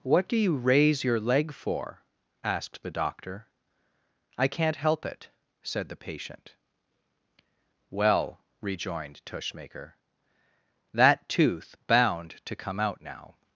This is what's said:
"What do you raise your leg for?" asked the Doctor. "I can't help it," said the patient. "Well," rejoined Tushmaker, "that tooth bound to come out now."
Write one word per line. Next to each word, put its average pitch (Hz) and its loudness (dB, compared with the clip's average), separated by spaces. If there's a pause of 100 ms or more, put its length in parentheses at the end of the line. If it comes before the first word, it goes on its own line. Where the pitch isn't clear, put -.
"What 160 2
do - -2
you 208 2
raise 135 4
your 120 2
leg 135 0
for?" - -6 (420)
asked 95 -6
the 95 -8
Doctor. 85 -6 (920)
"I 131 2
can't 160 -2
help 156 0
it," - -10 (320)
said 95 -6
the 85 -8
patient. - -12 (1400)
"Well," 98 2 (200)
rejoined 85 -6
Tushmaker, 78 -10 (1000)
"that 131 6
tooth 113 0 (100)
bound 98 2
to 110 -8
come 98 -6
out 104 -2
now." - -16 (200)